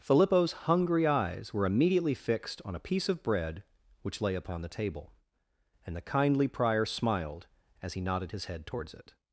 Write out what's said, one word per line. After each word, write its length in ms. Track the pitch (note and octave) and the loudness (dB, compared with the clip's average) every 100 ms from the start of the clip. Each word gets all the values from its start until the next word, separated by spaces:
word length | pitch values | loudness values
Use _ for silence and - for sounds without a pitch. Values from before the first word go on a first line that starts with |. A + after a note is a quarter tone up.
Filippo's 500 | - C3+ F#3+ F3+ E3+ - | 4 6 6 4 2 -2
hungry 400 | - F3 F3 E3 | 2 2 4 2
eyes 480 | D#3 C#3+ F2+ F#2 G#2 | 2 2 0 -4 -6
were 100 | G#2 | 0
immediately 520 | F#2+ G#2 F3 F3+ E3 | 2 4 4 4 0
fixed 440 | B2 - A2+ - - | -2 0 -2 -2 -10
on 80 | - | -8
a 60 | E2+ | -8
piece 320 | - F#2+ - | -2 -2 0
of 120 | F3 | -2
bread 440 | - G2+ D#2+ D#2+ - _ _ _ | 0 0 0 -6 -14 _ _ _
which 200 | G2 - | -10 -2
lay 120 | G#2 | -2
upon 280 | F#2 - F2 | -2 -4 -6
the 80 | E2 | -6
table, 440 | - G#2 D2+ - _ _ _ _ _ _ _ | -4 -4 -6 -14 _ _ _ _ _ _ _
and 120 | - E2+ | -10 -10
the 40 | |
kindly 460 | - C#3 C#3+ C#3 C#3 | -4 0 2 2 0
prior 380 | - A#2 A2 | 2 2 2
smiled 640 | A2 - A#2 G2 D#2 D#2+ - _ _ _ | 0 0 0 0 -2 -8 -16 _ _ _
as 120 | F#2 | -8
he 60 | F#2 | -4
nodded 300 | F2+ F#2 F#2 | -2 -2 -4
his 140 | G2+ | -8
head 200 | - E2+ | -8 -10
towards 300 | D#2+ B2 D#2 | -8 -10 -10
it. 200 | - - _ _ | -14 -20 _ _